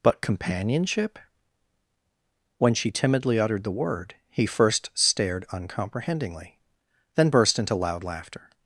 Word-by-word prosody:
But - - +4
companionship? 165 - -2 1.4
When 120 -1 +4
she 115 - 0
timidly 130 +1 +1
uttered 110 -2 0
the 105 - -4
word, 95 - -5
he - - 0
first - - +2
stared 95 -2 +3
uncomprehendingly, 95 - -7 0.6
then 160 0 +5
burst 120 -6 +5
into 110 - -1
loud 85 -1 -3
laughter. 85 -2 -11
110 Hz, 120 wpm, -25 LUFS, 90-130 Hz, 1.4 s, then